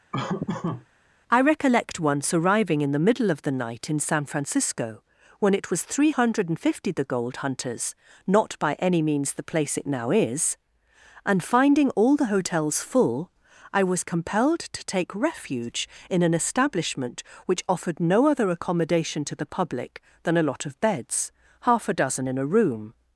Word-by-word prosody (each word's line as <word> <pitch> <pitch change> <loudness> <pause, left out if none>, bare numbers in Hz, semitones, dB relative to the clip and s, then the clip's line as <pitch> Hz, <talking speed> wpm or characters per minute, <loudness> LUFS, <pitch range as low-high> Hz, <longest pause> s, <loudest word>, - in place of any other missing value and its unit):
I 235 +2 +7
recollect 275 -8 +3
once 145 +1 +1
arriving 180 -2 +3
in 140 -1 0
the 145 +2 +1
middle 230 -2 +3
of 150 -2 -4
the 150 - -2
night 120 -2 -6
in 155 -1 0
San 150 0 0
Francisco, 140 - -2 0.4
when 200 -2 +4
it 200 - -6
was 180 -3 +1
three 295 +2 +2
hundred 225 - +1
fifty 300 -10 -1
THE 145 -4 -3
GOLD 125 -1 -4
HUNTERS 130 -3 -4 0.3
not 215 +3 +2
by 150 -4 +1
any 180 -1 +1
means 145 -3 0
the - - -11
place 150 -4 -1
it - - -6
now 125 -4 -2
is, 220 - +2 0.7
and 200 -3 +3
finding 275 - +5
all 255 +9 +4
the 280 -7 0
hotels 165 -6 +1
full, 180 - 0 0.4
I 200 -1 +3
was 185 -2 +1
compelled 215 - 0
to - - -9
take 185 -1 -3
refuge 140 - -3 0.2
in 185 -2 +2
an 170 -1 +3
establishment 165 - -1 0.2
which 185 -1 0
offered 175 -1 -2
no 200 - +5
other 245 -10 +3
accommodation 170 -3 -1
to 155 +1 -7
the 155 -1 -7
public 150 -10 -5 0.2
than 170 -1 +1
a 170 - +4
lot 140 +1 -3
of 140 -3 -10
beds, 220 -1 0 0.3
half 240 -4 +3
a 205 - +1
dozen 135 -5 0
in 130 0 -3
a 135 0 -2
room. 120 - +1
170 Hz, 170 wpm, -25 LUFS, 145-220 Hz, 0.7 s, I